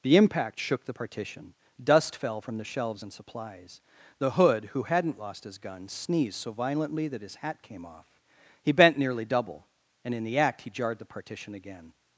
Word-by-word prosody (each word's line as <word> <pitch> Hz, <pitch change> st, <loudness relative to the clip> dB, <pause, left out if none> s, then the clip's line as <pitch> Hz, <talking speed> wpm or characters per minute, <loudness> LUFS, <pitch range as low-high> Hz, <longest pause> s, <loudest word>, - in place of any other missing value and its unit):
The 135 Hz, +6 st, +8 dB
impact 210 Hz, 0 st, +4 dB
shook -, -, -2 dB
the -, -, -8 dB
partition. -, -, -10 dB, 0.3 s
Dust 155 Hz, +4 st, +5 dB
fell 110 Hz, -1 st, -6 dB
from 110 Hz, +1 st, -9 dB
the 110 Hz, -, -8 dB
shelves 110 Hz, -1 st, -6 dB
and 100 Hz, -2 st, -14 dB
supplies. 100 Hz, -4 st, -14 dB, 0.4 s
The 135 Hz, -1 st, 0 dB
hood 140 Hz, -, +5 dB
who 125 Hz, +5 st, -5 dB
hadn't 165 Hz, -5 st, 0 dB
lost 105 Hz, -2 st, -12 dB
his 100 Hz, -2 st, -14 dB
gun 95 Hz, -1 st, -13 dB
sneezed 115 Hz, -, -2 dB
so 115 Hz, +3 st, -7 dB
violently 150 Hz, +6 st, -3 dB
that 125 Hz, -7 st, -9 dB
his 100 Hz, -2 st, -14 dB
hat 155 Hz, +1 st, -8 dB
came 85 Hz, -, -16 dB
off. 80 Hz, -2 st, -22 dB, 0.4 s
He 150 Hz, -, +2 dB
bent 170 Hz, -3 st, +9 dB
nearly 125 Hz, -5 st, -1 dB
double, 120 Hz, 0 st, -3 dB, 0.4 s
and 120 Hz, 0 st, -4 dB
in 115 Hz, -1 st, -6 dB
the 115 Hz, +5 st, -4 dB
act 150 Hz, -2 st, +3 dB
he -, -, -12 dB
jarred 115 Hz, -3 st, -4 dB
the -, -, -16 dB
partition 105 Hz, -, -13 dB
again. 95 Hz, -4 st, -16 dB
115 Hz, 195 wpm, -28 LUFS, 100-150 Hz, 0.4 s, bent